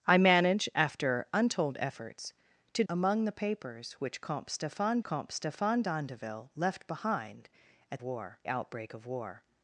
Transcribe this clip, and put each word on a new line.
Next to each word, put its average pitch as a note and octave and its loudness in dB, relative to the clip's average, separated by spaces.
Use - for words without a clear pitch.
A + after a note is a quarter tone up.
I F3+ 10
manage, F#3 6
after C#3 2
untold F3+ 2
efforts, - -6
to A#3 2
among F#3+ 2
the G#3+ 0
papers C3 -6
which - -6
Comte - -6
Stéphane G#3+ -2
Comte D3 -4
Stéphane G#3+ -2
d'Andeville B2+ -6
left F3+ -2
behind A#2+ -6
at B2+ -8
war A#2 -8
outbreak A#2+ -6
of A2+ -14
war. A#2 -8